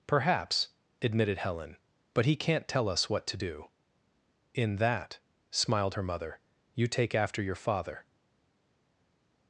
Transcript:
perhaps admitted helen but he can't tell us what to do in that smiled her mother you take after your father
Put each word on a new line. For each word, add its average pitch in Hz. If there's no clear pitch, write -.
perhaps 139
admitted 107
helen 82
but 120
he 151
can't -
tell 117
us -
what 101
to -
do 85
in 107
that 107
smiled 101
her 104
mother 85
you 117
take 117
after 107
your 95
father 92